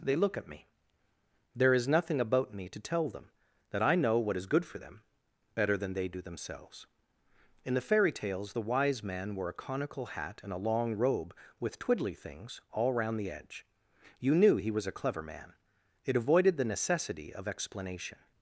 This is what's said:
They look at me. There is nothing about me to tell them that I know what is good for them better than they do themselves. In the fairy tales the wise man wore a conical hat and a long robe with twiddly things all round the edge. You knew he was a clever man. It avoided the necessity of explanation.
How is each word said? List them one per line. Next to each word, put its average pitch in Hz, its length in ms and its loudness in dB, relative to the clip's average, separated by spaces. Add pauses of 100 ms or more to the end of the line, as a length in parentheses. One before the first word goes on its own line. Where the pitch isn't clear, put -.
They 139 120 2
look 196 200 2
at 98 120 -6
me. 76 180 -16 (880)
There 127 200 6
is 120 120 2
nothing 156 320 4
about 127 340 2
me 95 160 -6
to - 100 -10
tell 160 300 -2
them 71 200 -12 (400)
that 101 140 0
I 139 120 4
know 120 220 4
what 104 180 2
is 95 160 -4
good 170 140 4
for - 140 -14
them - 260 -14 (520)
better 104 200 2
than 95 160 -2
they 92 160 -2
do 90 140 -6
themselves. 80 680 -12 (760)
In 127 80 0
the 127 140 0
fairy 208 260 4
tales 101 400 -4
the 117 100 -2
wise 127 400 0
man 98 320 -4
wore 92 160 -2
a - 40 -8
conical 135 540 -6
hat - 360 -8
and 101 100 -6
a 92 100 -4
long 113 300 2
robe 101 400 0 (260)
with 117 200 -4
twiddly 160 340 0
things 82 480 -14 (100)
all 123 220 2
round 113 240 0
the 98 140 -4
edge. - 340 -14 (540)
You 135 160 4
knew 180 220 8
he 95 120 0
was 104 160 0
a 95 120 -6
clever 120 240 -2
man. 78 320 -12 (520)
It 127 100 0
avoided 160 420 4
the 117 140 0
necessity 92 640 -4
of 98 140 -6
explanation. 95 680 -8 (240)